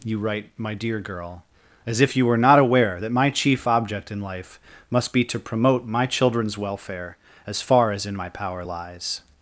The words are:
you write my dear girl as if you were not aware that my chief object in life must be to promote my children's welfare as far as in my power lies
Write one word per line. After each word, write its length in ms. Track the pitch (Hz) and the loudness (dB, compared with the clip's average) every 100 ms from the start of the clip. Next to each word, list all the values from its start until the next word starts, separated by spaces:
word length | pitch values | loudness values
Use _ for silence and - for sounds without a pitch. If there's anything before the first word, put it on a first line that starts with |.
you 160 | 113 110 | -4 -4
write 260 | 107 107 - - | -2 -4 -8 -10
my 160 | 110 | -8
dear 260 | 104 113 110 | -6 -4 -4
girl 440 | 98 92 87 90 _ _ _ _ | -6 -10 -10 -14 _ _ _ _
as 160 | - 113 | -6 2
if 140 | 135 | 4
you 100 | 131 | 4
were 120 | 120 117 | 2 4
not 220 | 127 143 | 6 6
aware 400 | 127 127 110 90 | 6 4 2 -2
that 120 | 110 | -2
my 180 | 123 139 | 0 0
chief 380 | 135 143 131 123 | 2 0 0 2
object 440 | 117 107 101 - | 0 0 -8 -8
in 100 | 104 | -8
life 380 | 98 92 - - - - _ | -8 -10 -12 -20 -20 -20 _
must 220 | 123 - | 0 2
be 120 | 123 | 0
to 140 | 120 117 | 0 -4
promote 460 | - 113 127 127 | -4 0 2 2
my 200 | 120 113 | -2 -2
children's 520 | 127 - 127 117 110 101 | -2 2 2 2 -4 -4
welfare 600 | 101 98 - 92 87 - _ - | -6 -8 -10 -10 -12 -16 _ -18
as 160 | - 104 | -10 -10
far 300 | - 127 113 | 4 4 4
as 140 | 101 | 0
in 100 | 104 | -6
my 140 | 98 90 | -8 -10
power 340 | - 101 90 | -8 -8 -8
lies 600 | 90 85 87 90 - - _ _ | -8 -10 -12 -12 -10 -10 _ _